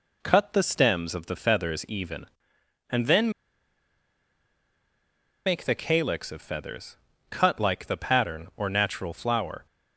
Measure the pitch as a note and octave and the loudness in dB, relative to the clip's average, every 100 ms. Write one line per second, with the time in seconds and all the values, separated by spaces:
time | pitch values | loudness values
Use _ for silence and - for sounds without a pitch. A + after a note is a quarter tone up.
0 | _ _ - F#3+ - G3+ - - B2+ F2+ | _ _ 4 4 4 0 0 4 4 4
1 | E2+ F2 D#2+ F2+ - G#2 F2 D#2 - G#2 | -2 -6 -6 -2 0 2 0 -4 -6 -8
2 | F2+ D2+ - _ _ _ _ _ _ A#2+ | -6 -10 -12 _ _ _ _ _ _ -2
3 | A#2+ F#3 A3+ - _ _ _ _ _ _ | 2 2 2 -4 _ _ _ _ _ _
4 | _ _ _ _ _ _ _ _ _ _ | _ _ _ _ _ _ _ _ _ _
5 | _ _ _ _ F#3+ F3 - A#2+ - D#3+ | _ _ _ _ -2 -2 -2 -2 2 2
6 | C#3 E2 - D#2 - D2+ - A#1+ - - | 2 -4 -6 -12 -8 -8 -8 -12 -14 -20
7 | _ _ _ - F#3 - G2+ F#2 - G2 | _ _ _ 2 2 4 0 0 -4 -6
8 | - B2+ G2+ D#2+ F2 - G2 G2+ G2+ - | 2 2 2 -6 -12 -4 -2 0 0 -2
9 | F2+ E2 A#2 A#2 F2 - - _ _ | -8 -4 -2 -2 -2 -10 -14 _ _